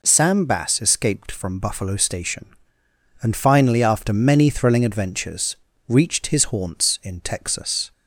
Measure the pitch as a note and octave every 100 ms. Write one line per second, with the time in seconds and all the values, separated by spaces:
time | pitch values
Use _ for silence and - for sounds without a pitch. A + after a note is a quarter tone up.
0 | - - D#3 G3+ D#3 F#2 D#2 - G#2+ -
1 | A2+ G2 - - - F#2 G#2 - F#2+ G2
2 | - F#2 F2+ - - - _ _ _ _
3 | _ _ A#2 G#2+ C3+ C#3+ C3 A#2 A#2 G#2+
4 | - G#2 B2+ D3 D3 - B2+ A#2+ A#2+ G2+
5 | F#2+ F#2 F2+ E2 - - _ _ - A#2+
6 | E3+ - - D3 - G#2+ F2+ D#2 - -
7 | G2 F2+ - - - - - - - _